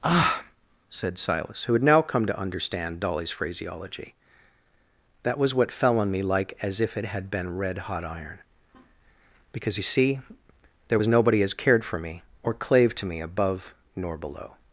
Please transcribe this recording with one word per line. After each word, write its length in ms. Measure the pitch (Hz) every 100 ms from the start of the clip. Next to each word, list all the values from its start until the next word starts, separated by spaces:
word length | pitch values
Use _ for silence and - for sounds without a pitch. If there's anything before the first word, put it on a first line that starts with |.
"Ah!" 420 | 165 175 - - - _ _ _ _
said 300 | - 95 90
Silas, 460 | - 80 - -
who 80 | -
had 100 | 117
now 180 | 139 156
come 240 | 156 127
to 140 | 104 95
understand 600 | 95 85 - 90 85 85
Dolly's 300 | 95 80 82
phraseology, 880 | - 78 90 87 85 92 - - _ _ _ _ _ _ _ _ _ _ _
"that 160 | 120 135
was 160 | 139
what 180 | 127 117
fell 280 | - 127 113
on 100 | 104
me 140 | 95
like 340 | 95 95 98 -
as 220 | 101 95
if 160 | 113 -
it 80 |
had 240 | 101 98 95
been 260 | 98 90
red 220 | 90 95 92
hot 260 | - 90
iron; 380 | 82 82 76 - - _ _ - _ _ _ _ _ _ _
because, 260 | 120 110 104
you 60 |
see, 360 | 98 - 131 135 - - _ _ _ _ _
there 100 |
was 140 | 110 110
nobody 340 | 117 117 110
as 100 | 98
cared 300 | - - 113
for 160 | - 87
me 240 | 82 85 _ _
or 100 | -
clave 420 | 113 - 131 120
to 100 | -
me 140 | 95 82
above 560 | 80 95 98 92 - _ _
nor 240 | - 90 80
below. 380 | 73 - - - _